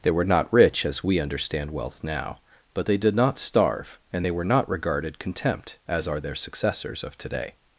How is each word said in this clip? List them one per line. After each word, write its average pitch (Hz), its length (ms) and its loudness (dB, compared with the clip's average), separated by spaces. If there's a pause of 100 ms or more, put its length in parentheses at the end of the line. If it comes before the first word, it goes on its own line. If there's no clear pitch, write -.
They 87 80 4
were 85 140 2
not 87 260 2
rich 110 340 6
as 71 180 -2
we 92 160 2
understand 73 520 -4
wealth 64 320 -8
now, 78 340 -6 (360)
but 90 120 -4
they 104 120 2
did 104 180 2
not 127 220 2
starve - 640 0 (120)
and 90 140 -2
they 90 80 0
were 85 120 -2
not 113 260 2
regarded 80 480 -2
contempt, - 600 -6 (100)
as 82 200 -2
are 76 120 -2
their 71 160 -6
successors - 680 -4
of - 140 -12
today. - 360 -8 (240)